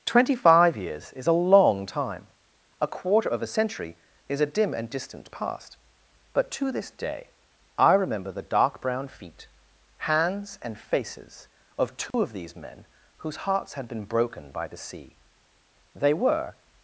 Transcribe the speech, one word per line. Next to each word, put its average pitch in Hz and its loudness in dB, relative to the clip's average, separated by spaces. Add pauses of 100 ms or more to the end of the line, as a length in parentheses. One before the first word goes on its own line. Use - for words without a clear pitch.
Twenty 254 4
five 170 8
years 82 -8
is 131 -2
a 170 4
long 156 6
time, 98 -6 (540)
a 147 0
quarter 208 0
of 117 -2
a 110 -6
century 143 -4 (300)
is 143 -4
a 143 0
dim 196 0
and 117 -4
distant - -10
past; - -8 (560)
but - 0
to 269 -4
this 240 -8
day 69 -10 (480)
I 147 6
remember 113 -2
the 92 -8
dark 113 0
brown 131 -4
feet, - -18 (500)
hands, 180 -4
and 113 -8
faces - -6 (300)
of 123 -2
two - -2
of 127 -2
these 87 -10
men 80 -14 (320)
whose - -8
hearts 196 -2
had 127 -8
been 113 -6
broken 113 -2
by 82 -6
the 87 -14
sea. 71 -16 (760)
They 143 2
were 92 0 (300)